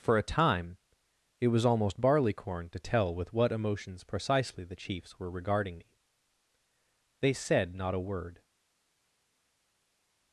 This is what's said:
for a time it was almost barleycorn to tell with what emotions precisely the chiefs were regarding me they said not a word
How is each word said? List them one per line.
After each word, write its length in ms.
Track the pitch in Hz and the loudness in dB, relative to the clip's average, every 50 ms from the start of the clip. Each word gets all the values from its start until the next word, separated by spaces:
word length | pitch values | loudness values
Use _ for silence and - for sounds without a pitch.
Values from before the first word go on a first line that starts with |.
for 160 | - - 113 | 2 4 2
a 60 | 107 101 | 2 2
time 560 | - - - 165 156 104 87 87 85 90 _ _ _ _ _ _ _ _ _ _ _ _ _ | 0 0 2 2 2 2 0 -2 -8 -14 _ _ _ _ _ _ _ _ _ _ _ _ _
it 100 | 123 120 | 2 4
was 140 | 117 117 117 | 4 4 4
almost 380 | 120 117 110 107 101 - - | 4 4 4 2 0 0 2
barleycorn 720 | 120 131 147 156 135 107 101 - - 101 90 87 85 87 | 2 4 4 4 4 2 0 -2 -6 -6 -6 -6 -8 -8
to 80 | - 92 | -10 -10
tell 340 | - - - 117 101 87 85 | -4 0 2 2 2 2 0
with 200 | 87 90 - - | -4 -6 -4 2
what 180 | 113 120 117 | 2 2 2
emotions 520 | 110 113 110 107 104 101 - 98 92 90 - | 2 -2 -2 -2 -2 -4 -6 -12 -14 -14 -12
precisely 600 | - - 98 - - 135 135 123 - - - 90 | -8 -8 -6 -2 0 0 0 0 -2 -8 -12 -12
the 120 | 87 - | -12 -12
chiefs 440 | - - - 98 85 - - - _ | -12 -8 -8 -8 -8 -8 -14 -14 _
were 100 | 92 87 | -10 -8
regarding 480 | 87 90 87 101 101 104 101 95 85 | -8 -6 -2 0 0 0 0 -4 -8
me 220 | 82 - _ _ _ _ _ _ _ _ _ _ _ _ _ _ _ _ _ _ _ _ _ _ _ _ _ _ _ | -14 -18 _ _ _ _ _ _ _ _ _ _ _ _ _ _ _ _ _ _ _ _ _ _ _ _ _ _ _
they 140 | - 139 127 | 0 0 0
said 420 | - - - 160 123 95 87 90 | 0 -2 0 2 2 2 -2 -4
not 180 | 92 95 92 92 | -4 -4 -2 -2
a 60 | 92 | -2
word 400 | 90 98 101 90 85 87 87 - _ _ _ _ _ _ _ _ _ _ _ _ _ _ _ _ _ _ _ _ _ _ _ _ _ _ _ _ _ _ _ _ _ _ _ _ _ _ | -4 -4 -6 -6 -6 -10 -14 -18 _ _ _ _ _ _ _ _ _ _ _ _ _ _ _ _ _ _ _ _ _ _ _ _ _ _ _ _ _ _ _ _ _ _ _ _ _ _